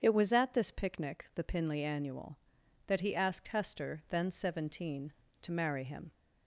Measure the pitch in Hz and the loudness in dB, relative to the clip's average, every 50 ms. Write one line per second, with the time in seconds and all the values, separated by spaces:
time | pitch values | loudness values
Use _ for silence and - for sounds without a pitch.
0 | - 226 214 214 208 196 233 240 262 262 - 247 214 - - - - 185 - - | 6 6 6 6 6 6 6 4 4 4 2 0 0 0 -2 -2 -4 -4 -2 -4
1 | 156 139 - - - - _ - 160 - - 170 165 156 151 147 147 151 147 147 | -4 -6 -6 -8 -14 -8 _ -6 -4 -2 0 0 2 0 0 0 0 0 0 0
2 | 143 139 131 131 - - 143 _ _ _ _ _ _ _ _ _ - - 196 185 | -2 -4 -6 -8 -10 -12 -14 _ _ _ _ _ _ _ _ _ -2 0 0 0
3 | 180 202 - 175 190 190 185 - _ - - 214 196 - - - 147 135 143 156 | 2 0 0 2 2 0 0 -4 _ -2 -2 -2 -2 -2 -4 -4 -4 -6 -6 -8
4 | - - - 170 175 190 - - - 180 156 160 156 151 - - 175 160 143 139 | -6 -2 0 0 0 0 -2 -2 -2 -2 -2 -2 -4 -4 -4 -4 -4 -4 -4 -6
5 | 139 151 - _ _ _ _ _ - - 170 170 165 156 143 135 131 127 147 139 | -8 -10 -12 _ _ _ _ _ -6 -4 -2 0 0 0 -2 -2 -4 -6 -8 -10
6 | - 165 _ _ _ _ _ _ _ | -10 -12 _ _ _ _ _ _ _